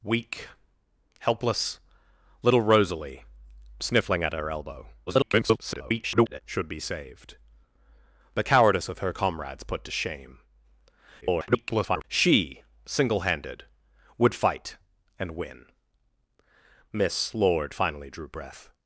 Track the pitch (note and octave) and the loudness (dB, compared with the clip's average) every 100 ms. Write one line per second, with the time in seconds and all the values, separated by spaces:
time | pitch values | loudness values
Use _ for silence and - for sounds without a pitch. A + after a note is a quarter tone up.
0 | - A#2 A#2 - - - _ _ _ _ | 0 -2 -2 -14 -14 -20 _ _ _ _
1 | _ _ - A2+ A#2+ G#2+ - - _ _ | _ _ -2 0 0 -2 -4 -8 _ _
2 | _ _ _ _ A#2+ A#2+ G#2+ A2 F#2 E2 | _ _ _ _ 4 4 6 6 6 -2
3 | D2 C2+ - - - - - - - A#2+ | -8 -14 -20 -20 -20 -20 -20 -10 0 0
4 | - F2+ E2 D#2 D#2 D#2 C#2 D#2 - - | 2 0 0 -2 -4 -6 -8 -14 -18 -14
5 | - F2+ - A2 - A2 - - C2+ A2+ | -2 0 2 0 2 -2 -2 -10 -6 -6
6 | - G2 F2+ - - - D#2+ D#2+ - E2 | -2 2 0 -2 -8 -6 -6 -8 -8 -8
7 | C2+ B1 - - - _ _ _ _ - | -10 -20 -20 -20 -20 _ _ _ _ -20
8 | _ _ _ - - C3+ A2 F#2+ - F2+ | _ _ _ -6 4 6 8 4 -2 -4
9 | F#2+ E2+ G2 D#2+ C#2 C#2 - - - - | -6 -2 -2 -2 -10 -12 -8 -8 -6 -6
10 | - D2 C2 C2 _ _ _ _ _ _ | -6 -8 -14 -20 _ _ _ _ _ _
11 | _ - - E2+ - - - A2 G2 F2+ | _ -6 -2 0 0 -2 0 -2 0 -2
12 | - - F3 C3 D2 - _ _ - - | -2 0 4 4 2 -10 _ _ -6 0
13 | C3 G#2 F2+ D#2 C2+ B1+ - _ _ _ | 2 2 0 -2 -4 -12 -16 _ _ _
14 | _ - A#2+ - F#2+ C#2+ - - _ _ | _ 2 2 4 0 0 -12 -18 _ _
15 | _ _ F2 D#2+ D2+ B1+ A#1 _ _ _ | _ _ -8 -6 -10 -12 -20 _ _ _
16 | _ _ _ _ _ _ _ _ _ G#2+ | _ _ _ _ _ _ _ _ _ 0
17 | F#2 - - A2+ G2 E2+ D2 - F2+ D2 | 0 0 -6 2 2 2 -2 -2 -4 -4
18 | C#2 E2 D2 - C#2 - - _ | -14 -14 -12 -12 -14 -18 -20 _